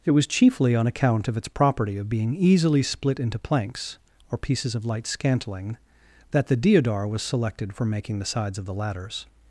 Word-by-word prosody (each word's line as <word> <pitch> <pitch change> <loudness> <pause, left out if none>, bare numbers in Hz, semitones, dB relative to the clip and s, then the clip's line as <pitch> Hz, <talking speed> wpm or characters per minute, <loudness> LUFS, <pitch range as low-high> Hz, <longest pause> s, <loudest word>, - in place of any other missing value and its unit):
It 160 - +2
was 145 -1 +5
chiefly 150 - +5
on 115 0 +2
account 120 -4 +1
of 120 -3 -2
its 115 - -5
property 125 -8 +1
of 100 +1 -7
being 115 +1 -1
easily 165 -4 +5
split 135 +1 -2
into 115 -3 -3
planks, 125 -2 -4 0.3
or - - -3
pieces 130 -2 -3
of 115 -2 -5
light 115 0 -4
scantling, 115 -7 -3 0.5
that 145 -4 +2
the 135 - +2
deodar 120 - +3
was 110 0 -4
selected 110 -6 -4
for 120 - -4
making 105 -1 -4
the 100 - -6
sides 100 -2 -3
of 100 - -8
the 95 - -8
ladders. 100 0 -7
115 Hz, 195 wpm, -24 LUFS, 105-135 Hz, 0.5 s, was